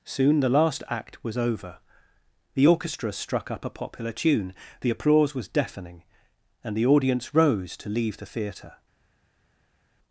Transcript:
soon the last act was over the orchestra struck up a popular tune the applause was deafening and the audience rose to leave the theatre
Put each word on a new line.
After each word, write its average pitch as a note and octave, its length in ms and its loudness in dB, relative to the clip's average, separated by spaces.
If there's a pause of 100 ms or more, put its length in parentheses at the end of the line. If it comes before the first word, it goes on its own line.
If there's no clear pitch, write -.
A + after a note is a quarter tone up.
soon D3 360 2
the C3 100 2
last D3 400 2
act - 340 -10
was A2+ 140 -6
over A2+ 400 -4 (760)
the C3+ 140 4
orchestra D#3+ 460 0
struck - 380 -6
up A2+ 140 -8
a B2+ 60 -6
popular A#2 420 -8
tune A2 420 0 (260)
the B2 100 0
applause D3 460 4
was A#2 100 -6
deafening F2+ 560 -6 (640)
and G#2+ 120 -4
the A2+ 100 2
audience C3 460 2
rose B2 440 2
to - 120 -12
leave A2 280 -2
the G2 100 -12
theatre G#2 540 -10 (1300)